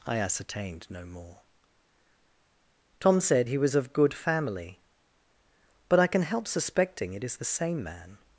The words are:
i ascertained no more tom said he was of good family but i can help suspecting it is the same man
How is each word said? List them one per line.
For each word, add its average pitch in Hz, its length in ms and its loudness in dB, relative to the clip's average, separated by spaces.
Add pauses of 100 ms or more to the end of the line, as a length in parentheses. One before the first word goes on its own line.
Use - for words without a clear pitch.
i 117 120 -2
ascertained 98 720 -6
no 90 160 -12
more 87 360 -16 (1600)
tom 190 200 6
said 127 300 4
he 127 100 -2
was 139 180 2
of 131 180 2
good 147 200 4
family 104 680 -4 (1080)
but 175 100 6
i 180 80 6
can 185 160 2
help 220 240 -4
suspecting 156 680 -2
it 101 100 -8
is 123 140 -8
the - 100 -10
same 165 380 -2
man 87 360 -12 (200)